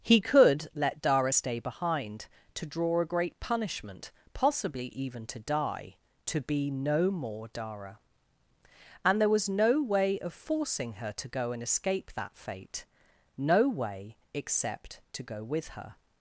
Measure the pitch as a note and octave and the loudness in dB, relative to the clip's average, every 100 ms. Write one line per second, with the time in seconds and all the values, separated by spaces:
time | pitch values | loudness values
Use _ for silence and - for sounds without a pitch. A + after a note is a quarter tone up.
0 | - A3+ - C#4 E3 C#3+ D#3 D#3 C#3+ - | 6 4 8 8 8 6 -4 -2 -2 0
1 | D3+ C3+ C3 - C3 A#2+ B2 - E3+ D#3 | 2 2 2 0 -2 -4 -6 -4 -2 -2
2 | G#2+ G#2+ - - _ - D#3 E3 E3+ E3+ | -4 -10 -14 -20 _ -12 -8 -2 0 2
3 | E3+ F3 F3 _ - A#3 G#3+ - G2+ F#2 | 0 0 -2 _ -4 -2 -2 -6 -10 -14
4 | - _ _ - C4+ - F#3 C3+ B2 C3 | -16 _ _ 2 2 2 -4 -4 -8 -6
5 | C3+ B2 A2 A#2 A2 D3+ C3+ F#2+ G2 - | -6 -6 -10 -10 -2 0 0 -4 -10 -18
6 | _ _ - D#3 - D3 C#3+ C3+ C#3 D3+ | _ _ -4 -4 0 0 0 -2 0 2
7 | F#3 F#3+ B2 G#2+ A2 A#2+ A2 G#2 G2 G2+ | 2 0 -4 -6 -8 -8 -8 -8 -12 -14
8 | _ _ _ _ _ _ _ - - - | _ _ _ _ _ _ _ -20 -20 0
9 | F3+ G#3 G#3+ G#3+ G3+ G3 A3 D4 B3+ G3 | 2 4 4 4 2 2 4 4 2 2
10 | G3 G3 E3+ - - D#4 D4+ - A#2+ G2 | 2 0 -4 -10 -4 -2 -2 -4 -6 -6
11 | A2 - B2 C3 A#2+ A#2+ A#2 - F#3+ F#3+ | -8 -8 -8 -4 -4 -4 -4 -2 -2 -4
12 | - - G2+ - - G2 - - - _ | -6 -8 -8 -10 -10 -10 -10 -14 -14 _
13 | _ _ _ - C#3 F3+ C4+ F#3 A2+ G2 | _ _ _ -6 4 4 4 0 -4 -6
14 | G#2 - _ C#3+ - - A#2 G#2+ - - | -12 -18 _ -8 -4 -4 -4 -6 -14 -20
15 | _ - B2 G#2+ A2 D#3 - - - - | _ -12 -10 -10 -4 -4 -4 -14 -14 -18
16 | _ _ | _ _